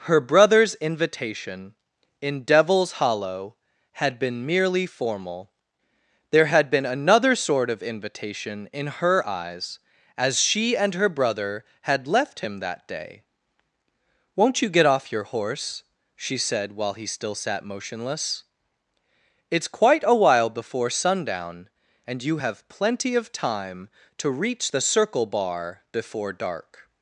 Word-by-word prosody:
Her 160 -2 +5
brother's 210 - +7
invitation 115 - -5 0.5
in 140 -1 -4
Devil's 170 +6 +4
Hollow 100 -1 -2 0.4
had 140 -5 -2
been 125 0 -4
merely 185 +1 +1
formal; 95 - -7 0.8
there 155 +1 +7
had 150 -3 +4
been 135 -2 +2
another 210 - +5
sort 130 - 0
of 115 -3 -5
invitation 105 -1 -9
in 140 0 -6
her 175 +6 +2
eyes 85 +1 -7 0.4
as 130 0 +2
she 230 +3 +3
and 200 -2 0
her 205 +3 +3
brother 110 - -2 0.2
had 140 -2 -1
left 245 - +1
him 100 -2 -8
that 90 -2 -8
day. - - -11 1.1
"Won't 240 +7 +3
you 255 -5 0
get 170 -4 +6
off 135 -1 +2
your 105 -2 -4
horse?" - - -5 0.3
she 135 - -5
said 100 -4 -1
while 105 -1 -4
he 110 +1 -13
still 105 0 -6
sat 100 -1 -5
motionless. 115 +8 -6 1.1
"It's 165 0 -2
quite 290 +9 +6
a 235 - +6
while 120 - +6
before 120 +2 -4
sundown 90 - -2 0.4
and 125 0 -7
you 160 +3 -1
have 115 -9 -6
plenty 240 +5 -1
of 235 -2 -2
time 95 -1 -6 0.3
to 145 - -2
reach 215 - -2
the 135 - -1
Circle 215 - +2
Bar 90 -2 -5
before 110 -3 -6
dark." 90 - -10
135 Hz, 140 wpm, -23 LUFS, -, 1.1 s, brother's